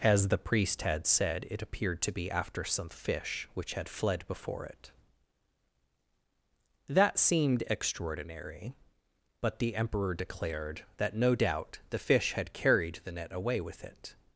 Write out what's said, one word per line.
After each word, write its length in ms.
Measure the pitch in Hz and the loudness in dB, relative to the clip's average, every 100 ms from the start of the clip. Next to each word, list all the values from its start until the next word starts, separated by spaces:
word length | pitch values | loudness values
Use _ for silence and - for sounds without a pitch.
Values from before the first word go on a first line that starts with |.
As 280 | 113 104 98 | 6 4 4
the 100 | 98 | 0
priest 420 | - 113 95 - | 2 2 2 0
had 260 | 95 80 - | -2 0 2
said, 400 | - 85 80 - | 2 2 -2 -4
it 120 | 104 | -8
appeared 400 | - - 101 82 | -6 -2 -2 0
to 100 | - | -2
be 200 | 90 87 | -2 -2
after 320 | 87 - - | -2 -2 -6
some 240 | 85 - 85 | -4 -4 -6
fish 600 | - - 80 - - - | -6 -2 -2 -4 -8 -8
which 200 | - - | -8 -6
had 160 | - 85 | -6 -8
fled 360 | - 107 87 - | -2 0 0 -4
before 380 | 92 - - - | -8 -6 -8 -10
it. 260 | - - _ _ _ _ _ _ _ _ _ _ _ _ _ _ _ _ _ _ _ - | -14 -20 _ _ _ _ _ _ _ _ _ _ _ _ _ _ _ _ _ _ _ 2
That 320 | 147 196 - | 6 6 4
seemed 440 | - 165 147 123 - | 4 4 4 2 2
extraordinary, 1040 | - - - 82 78 80 80 80 80 101 - - _ _ _ _ _ | -2 -2 -2 -4 -4 -6 -10 -10 -10 -12 -12 -20 _ _ _ _ _
but 180 | 110 - | -2 0
the 160 | 117 101 | -2 0
Emperor 380 | 113 104 98 | 0 0 0
declared 720 | 87 90 - 85 78 78 80 - - | 0 -4 -4 -4 -2 -4 -8 -12 -4
that 180 | 104 107 | -2 2
no 180 | 123 | 4
doubt 460 | 123 104 78 - - - | 4 2 0 -6 -14 -8
the 80 | 110 | -8
fish 360 | - 131 - | 4 4 4
had 200 | - - | -4 -6
carried 480 | - 139 113 85 82 | 0 4 4 2 -6
the 60 | - | -8
net 220 | 85 82 | -8 -6
away 260 | 90 107 120 | -4 -2 -2
with 240 | 85 - | -4 -10
it. 320 | - - - - _ | -14 -14 -20 -20 _